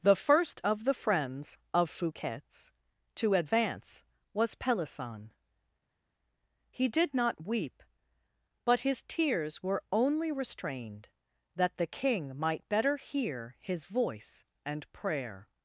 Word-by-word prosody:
The 200 0 +9
first 295 - +5
of 210 +1 +1
the 275 +2 +3
friends 145 - -1 0.2
of 175 0 +6
Fouquet's 170 - -6 0.4
to 215 -4 +3
advance 190 +7 +1 0.3
was 225 +1 +2
Pelisson. 125 - -2 1.4
He 255 0 +1
did 325 +3 +3
not 235 -9 +1
weep, 230 +1 -2 0.8
but 245 0 +5
his 270 -2 +1
tears 185 - 0
were 195 +1 0
only 300 +7 +3
restrained 130 - -5 0.5
that 180 -1 +2
the 170 -2 +1
king 180 - -1
might 160 +2 -1
better 250 +8 +3
hear 140 - -4
his 180 -5 -4
voice 190 - -2 0.2
and 150 +1 -6
prayer. 115 -9 -4
195 Hz, 120 wpm, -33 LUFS, -, 1.4 s, The